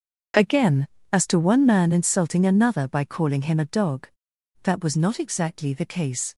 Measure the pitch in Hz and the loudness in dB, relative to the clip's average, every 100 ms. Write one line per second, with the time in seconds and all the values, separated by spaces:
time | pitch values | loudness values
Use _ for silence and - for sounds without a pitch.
0 | _ _ _ - 202 285 220 139 143 - | _ _ _ 2 2 2 2 2 -2 -10
1 | - 190 - 175 170 247 269 202 170 175 | -4 -2 0 0 2 4 4 4 2 2
2 | - 196 160 175 190 190 240 156 135 147 | 0 -2 0 0 2 2 2 0 -4 -4
3 | 143 - 156 139 143 160 147 220 190 131 | -4 -2 -2 -2 -2 -2 -2 -2 -2 -4
4 | - _ _ _ _ _ - 180 165 156 | -10 _ _ _ _ _ -4 -2 -2 0
5 | 175 247 294 - 165 - 143 135 175 180 | 0 -2 -6 -4 -6 -4 -8 -6 -8 -6
6 | 143 123 - | -6 -6 -10